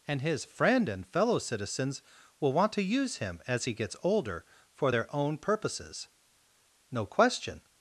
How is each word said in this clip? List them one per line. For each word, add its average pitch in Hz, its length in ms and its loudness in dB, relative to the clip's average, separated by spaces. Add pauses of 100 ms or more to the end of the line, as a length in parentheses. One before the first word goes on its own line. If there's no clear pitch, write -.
And 143 140 -2
his 147 240 -2
friend 202 440 4
and 92 160 -4
fellow 196 340 2
citizens 131 600 -4 (380)
will 135 140 2
want 190 200 4
to 208 80 0
use 240 360 0
him 90 300 -6
as 123 180 0
he 120 100 -2
gets 104 280 -4
older 120 440 0 (260)
for 135 200 0
their 117 260 0
own 147 240 0
purposes? 143 720 -4 (800)
No 113 160 -2
question. 202 560 2 (180)